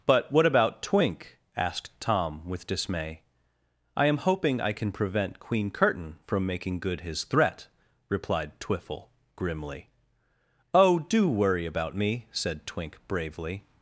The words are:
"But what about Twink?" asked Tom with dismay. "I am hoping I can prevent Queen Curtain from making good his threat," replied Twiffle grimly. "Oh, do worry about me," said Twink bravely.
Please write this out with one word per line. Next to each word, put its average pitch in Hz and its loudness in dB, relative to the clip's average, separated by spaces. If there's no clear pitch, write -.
"But 127 4
what 156 6
about 127 4
Twink?" - 0
asked - -4
Tom 82 -2
with 90 -6
dismay. 80 -4
"I 139 4
am 147 2
hoping 156 0
I 107 -2
can 107 -2
prevent 98 -2
Queen 107 -2
Curtain 85 -2
from 95 0
making 90 -4
good 90 -4
his 82 -8
threat," - 0
replied 82 -4
Twiffle - -6
grimly. 78 -6
"Oh, 180 6
do 208 2
worry 98 2
about 80 -4
me," 107 -2
said 80 -6
Twink - -8
bravely. 82 -6